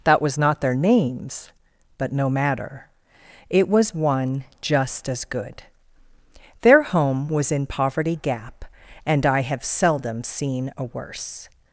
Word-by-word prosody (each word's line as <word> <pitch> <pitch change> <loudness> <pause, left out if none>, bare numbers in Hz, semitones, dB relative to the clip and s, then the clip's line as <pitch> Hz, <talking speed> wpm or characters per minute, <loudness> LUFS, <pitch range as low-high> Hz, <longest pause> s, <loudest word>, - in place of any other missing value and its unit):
That 155 -2 +5
was 150 -2 -1
not 150 0 +2
their 130 -2 0
names, 165 - 0 0.5
but 130 -1 -4
no 135 0 -1
matter; 135 0 -3 0.6
it 190 0 +3
was 220 0 +4
one 135 -4 -1 0.2
just 135 -4 0
as 125 -2 -3
good. - - -9 1.0
Their 280 +6 +9
home 145 - 0
was 150 -2 +1
in 140 -2 -1
Poverty 150 +5 -2
Gap, 125 -4 -6 0.4
and 150 -2 +1
I 135 -1 +3
have 135 -1 -5
seldom 130 - +1
seen 135 0 -1
a 130 - -6
worse. 120 - -9
140 Hz, 140 wpm, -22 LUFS, 130-155 Hz, 1.0 s, Their